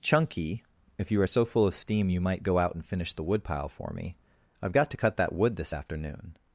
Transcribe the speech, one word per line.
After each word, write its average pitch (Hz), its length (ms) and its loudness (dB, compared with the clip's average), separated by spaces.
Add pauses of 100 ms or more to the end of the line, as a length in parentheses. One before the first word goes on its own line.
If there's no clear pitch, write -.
Chunky, 117 600 0 (340)
if 98 140 -2
you 104 100 4
are 95 60 6
so 117 200 4
full 113 220 4
of 90 80 2
steam 104 340 0
you 90 120 2
might 92 220 0
go 90 160 2
out 87 160 0
and 82 100 -10
finish 87 280 -4
the 80 100 -6
woodpile 78 460 -2
for - 240 -10
me. 85 240 -10 (440)
I've 98 120 -4
got 139 200 4
to - 60 -8
cut 110 200 0
that 85 140 0
wood 90 240 0
this 80 180 -4
afternoon." 78 640 -8 (180)